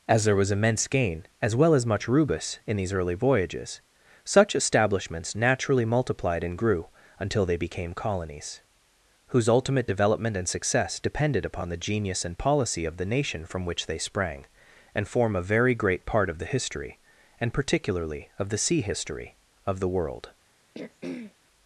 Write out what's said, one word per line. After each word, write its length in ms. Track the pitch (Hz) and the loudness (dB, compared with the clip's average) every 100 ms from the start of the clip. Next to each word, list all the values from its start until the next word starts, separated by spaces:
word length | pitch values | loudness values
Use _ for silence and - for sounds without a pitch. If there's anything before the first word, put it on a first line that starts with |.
| - | 4
As 180 | 113 | 4
there 100 | 107 | 4
was 160 | 98 98 | 4 4
immense 360 | 101 113 110 - | 2 2 0 0
gain, 400 | 135 113 80 - _ | 0 0 -4 -12 _
as 140 | 113 | -2
well 180 | 117 165 | 4 6
as 120 | 147 | 6
much 220 | 117 104 - | 4 0 2
rubus, 520 | 135 143 76 - - | 2 2 0 -4 -10
in 120 | - 104 | -4 -2
these 160 | 92 | 0
early 220 | 98 90 | -2 -2
voyages, 680 | 90 123 123 87 64 - - _ _ _ - | 0 2 2 0 -6 -10 -14 _ _ _ -18
such 320 | - 196 208 | 4 6 6
establishments 800 | - - 127 107 95 - 82 85 | 2 2 4 4 2 -2 -8 -8
naturally 500 | 101 120 131 - 131 | 0 2 2 2 2
multiplied 580 | 113 120 127 - 90 85 | 4 2 0 -2 0 0
and 140 | 85 87 | -2 0
grew 320 | 113 90 - _ - - | 2 2 -2 _ -20 -8
until 260 | 101 110 90 | -2 0 2
they 120 | 87 | 0
became 360 | 87 - 87 | -2 -4 -6
colonies; 680 | 87 113 95 80 73 - - _ _ _ _ _ _ _ | -4 -4 -4 -6 -10 -14 -16 _ _ _ _ _ _ _
whose 220 | 127 113 | 2 4
ultimate 400 | 120 - 135 117 | 4 4 0 0
development 500 | 98 104 104 113 98 | 2 2 2 0 -2
and 100 | 87 | -4
success 520 | 90 - 131 95 - | -4 0 0 -2 -4
depended 480 | 104 - 151 113 82 | -4 0 0 0 -2
upon 220 | - 87 | -6 -6
the 120 | 85 | -6
genius 420 | 95 107 98 90 | -2 -2 -2 -4
and 140 | 87 87 | -6 -2
policy 480 | 135 147 117 - | 0 2 0 -2
of 120 | 80 85 | -4 -4
the 120 | 92 | -2
nation 340 | 127 143 85 | -2 -2 -8
from 220 | 80 92 | -8 -6
which 220 | 90 82 - | -4 -6 -6
they 100 | 80 | -6
sprang, 480 | - 104 92 69 - _ - - _ | -4 -2 -4 -6 -16 _ -20 -20 _
and 140 | - 104 | -6 -2
form 280 | 123 113 | 2 2
a 60 | 95 | 0
very 320 | 90 110 127 | 2 4 4
great 320 | 120 101 92 | 4 2 0
part 240 | - 113 92 | 0 2 0
of 80 | 80 | -2
the 80 | |
history, 540 | 85 127 - 71 65 - _ _ _ _ | -4 -4 -4 -8 -10 -14 _ _ _ _
and 120 | 120 | -2
particularly 760 | 139 - 160 - 90 80 73 - - | -2 0 0 0 -2 -4 -6 -12 -8
of 120 | 101 | -4
the 80 | 107 | -2
sea 240 | - 170 | 0 0
history, 540 | 98 76 - 64 60 _ _ _ | 0 -4 -6 -10 -12 _ _ _
of 140 | - 95 | -6 -2
the 100 | 92 | 0
world. 420 | 92 78 58 - _ _ _ _ - 220 _ - 254 214 _ _ _ | 0 -2 -6 -14 _ _ _ _ -16 -16 _ -10 -10 -12 _ _ _